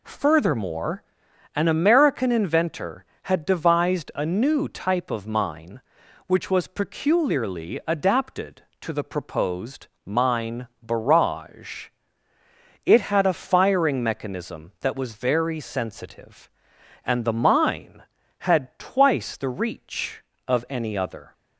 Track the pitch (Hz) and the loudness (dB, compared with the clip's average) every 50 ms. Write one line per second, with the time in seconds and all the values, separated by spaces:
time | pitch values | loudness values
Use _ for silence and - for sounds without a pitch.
0 | _ - - - - 285 311 311 214 185 139 113 101 90 80 82 85 127 180 196 | _ -20 -10 0 2 4 4 4 4 2 0 0 -2 -4 -4 -2 -2 -4 -4 -6
1 | _ _ _ _ _ _ _ _ _ _ _ 147 160 165 160 160 170 202 226 262 | _ _ _ _ _ _ _ _ _ _ _ 0 2 2 2 4 4 6 6 6
2 | 294 285 285 - 254 247 240 226 208 160 160 160 170 165 - - 98 85 82 - | 6 4 2 0 0 0 2 2 0 2 2 0 0 0 -4 -8 -10 -10 -10 -12
3 | _ _ _ _ _ - 190 170 151 - 190 170 151 175 170 170 175 180 185 175 | _ _ _ _ _ -2 -2 0 2 -2 -2 2 4 4 4 4 4 2 0 -2
4 | - - - - 151 160 175 202 240 294 311 285 160 - - - - 185 185 180 | -4 -6 -6 -4 -2 0 0 0 0 0 0 0 -2 -4 -6 -6 -2 -2 -2 -2
5 | 175 - 120 107 95 107 107 107 101 85 78 78 82 87 101 123 _ _ _ _ | -2 -4 -6 -6 -4 -2 0 0 0 0 -4 -10 -14 -16 -18 -18 _ _ _ _
6 | _ _ - _ _ - 185 180 - - 190 185 175 - _ - 202 - - - | _ _ -20 _ _ -2 0 0 0 2 0 0 0 -2 _ -6 -6 -6 -6 -4
7 | - 277 330 349 320 247 170 135 117 101 92 85 80 85 110 - - - 170 151 | 0 0 2 2 2 0 0 -2 -2 -4 -4 -6 -6 -6 -8 -8 -4 -4 -4 0
8 | 135 185 226 254 262 - _ - 82 73 71 - _ _ _ _ - - 143 143 | 2 2 2 2 -2 -4 _ -10 -10 -10 -12 -20 _ _ _ _ -10 -6 -6 -6
9 | 139 _ - 151 - - - 120 101 92 90 90 101 127 135 - - _ _ _ | -6 _ -6 -6 -6 -2 -2 0 0 0 -2 -4 -6 -10 -12 -16 -20 _ _ _
10 | _ - 104 120 127 127 120 117 113 113 117 120 127 _ _ _ - 110 117 113 | _ -4 0 2 2 2 2 0 -2 -4 -6 -8 -10 _ _ _ -6 -4 -4 -2
11 | 110 127 156 170 135 92 78 80 78 - - - 98 - - - - - _ _ | 4 4 4 4 4 2 -2 -6 -12 -18 -20 -18 -16 -16 -14 -16 -16 -20 _ _
12 | _ _ _ _ _ _ _ _ _ _ _ _ _ _ _ _ _ 175 196 233 | _ _ _ _ _ _ _ _ _ _ _ _ _ _ _ _ _ 6 6 6
13 | 190 - 202 202 190 190 175 - - - - 180 190 202 196 185 165 151 139 127 | 6 2 0 2 2 2 -2 -2 -2 2 4 4 4 4 2 2 0 0 0 0
14 | 120 113 110 - - 101 95 90 87 - 87 78 80 87 _ _ - 135 117 131 | 0 -2 -2 -2 -6 -8 -6 -8 -8 -8 -12 -12 -12 -18 _ _ -4 -4 -2 -2
15 | 135 120 110 _ - 123 147 165 165 165 160 156 135 - - 135 117 110 - - | -8 -8 -8 _ -2 0 0 0 0 -2 -4 -6 -10 -6 -4 -4 -4 -4 -6 -10
16 | 92 - - - - - - - - _ _ _ _ _ _ _ - - - _ | -14 -14 -14 -18 -20 -20 -20 -20 -20 _ _ _ _ _ _ _ -20 -20 -20 _
17 | _ - 123 123 110 117 110 113 123 170 233 302 330 247 92 78 78 - - - | _ -2 -2 0 0 -2 0 2 4 4 4 4 2 0 -2 -4 -12 -18 -20 -20
18 | - _ _ _ _ _ _ _ - 185 175 151 131 - _ _ - - - 262 | -20 _ _ _ _ _ _ _ 0 2 2 2 2 -4 _ _ -20 -6 2 4
19 | 269 277 196 120 - - - - - 131 123 147 226 233 - - _ _ - - | 4 4 4 0 -4 -10 -8 -6 -6 -6 -4 -4 -4 -6 -6 -10 _ _ -8 -8
20 | - - - - _ _ _ _ _ - 127 120 120 _ 139 123 117 110 104 98 | -8 -8 -10 -16 _ _ _ _ _ 0 0 0 0 _ -6 -4 -4 -2 -2 -2
21 | 92 90 - 78 73 - _ _ _ _ _ | -2 -4 -6 -14 -16 -18 _ _ _ _ _